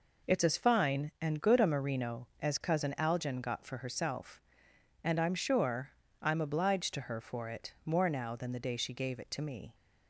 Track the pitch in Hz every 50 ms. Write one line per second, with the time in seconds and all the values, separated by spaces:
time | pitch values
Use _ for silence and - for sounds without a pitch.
0 | _ _ _ _ _ - 185 - 175 160 - - - 240 240 214 160 139 139 139
1 | 147 151 _ _ 165 160 156 151 - 208 240 247 220 170 151 139 135 139 139 127
2 | 123 120 120 120 123 _ _ _ - 151 143 - - - 165 151 151 143 - -
3 | 156 156 170 175 - 147 127 127 123 120 113 - - - 131 120 - 123 - -
4 | 170 151 127 120 - - - - _ _ _ _ _ - _ _ _ _ _ _
5 | - 160 165 160 165 175 185 175 - - 269 240 156 127 117 123 135 - _ _
6 | _ _ _ _ - 151 156 165 156 143 143 156 185 196 196 185 156 - - 143
7 | 127 - 117 113 - - - 120 117 113 113 - - - - - _ 156 160 175
8 | 185 175 147 131 120 117 117 120 127 123 123 120 - 131 120 117 - - 123 -
9 | 131 131 127 120 - - - - 151 151 131 104 - - - _ _ _ _ _
10 | _